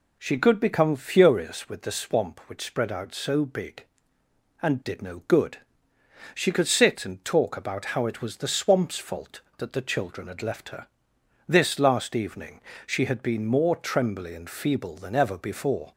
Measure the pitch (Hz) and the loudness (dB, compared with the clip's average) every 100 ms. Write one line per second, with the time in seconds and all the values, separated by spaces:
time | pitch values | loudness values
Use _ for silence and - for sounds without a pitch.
0 | _ _ - 139 240 214 226 - 160 139 | _ _ -4 4 6 6 2 4 2 2
1 | - 185 180 107 78 - - 101 - - | 2 8 8 8 -2 -12 -12 -8 -6 -8
2 | - 117 95 - - 98 - - 110 92 | -2 0 0 -10 -18 -12 -6 -4 -2 -4
3 | 98 - - 147 139 113 85 - _ _ | -8 -8 -2 -2 -2 -6 -10 -14 _ _
4 | _ _ _ _ _ _ 170 131 - 95 | _ _ _ _ _ _ -2 -2 -4 -8
5 | 95 87 - 165 95 - _ _ _ _ | -10 -12 2 2 2 -8 _ _ _ _
6 | _ - - - - 180 165 - 226 - | _ -20 -18 -4 -2 0 0 4 4 2
7 | - 92 - 170 110 - 101 98 - 135 | -10 -10 0 2 2 -4 -6 -6 -4 -2
8 | 117 - 113 - 127 - - 185 170 - | -2 -4 -10 -8 -4 -2 4 4 4 -6
9 | - 78 - - _ - 123 135 127 - | -8 -10 -10 -20 _ -12 -6 -6 -4 -4
10 | 90 - 90 87 110 110 - - - _ | -6 -10 -12 -8 -6 -8 -12 -16 -18 _
11 | _ _ _ _ - 170 143 - 139 123 | _ _ _ _ 2 2 2 4 4 4
12 | - 123 98 - 78 - - - - - | -2 -4 -4 -8 -16 -16 -20 -20 -6 -2
13 | 131 123 123 113 110 131 170 165 - 147 | -2 -2 -4 -2 0 2 2 0 0 0
14 | 120 92 87 85 85 - 147 135 90 78 | 0 -2 -10 -12 -14 -6 -2 -2 -4 -12
15 | 90 123 127 95 107 95 143 101 73 | -2 2 2 0 -8 -4 -4 -4 -6